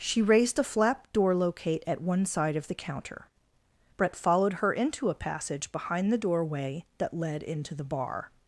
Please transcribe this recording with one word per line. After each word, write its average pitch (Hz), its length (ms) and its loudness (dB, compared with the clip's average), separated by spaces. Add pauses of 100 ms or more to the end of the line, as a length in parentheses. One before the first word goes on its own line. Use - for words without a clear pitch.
She - 200 2
raised 220 340 6
a 285 60 2
flap 226 500 0
door 190 220 4
locate 175 520 0
at 165 140 -2
one 180 260 0
side 156 300 0
of 151 140 -4
the - 40 -4
counter. - 540 -10 (720)
Brett 185 180 0
followed 190 400 2
her 196 180 0
into 262 360 0
a 165 40 0
passage 151 600 -6
behind 180 400 0
the 240 40 2
doorway 160 680 -2 (140)
that - 140 -2
led 160 300 -4
into 151 320 -6
the 147 80 -8
bar. 135 480 -6 (160)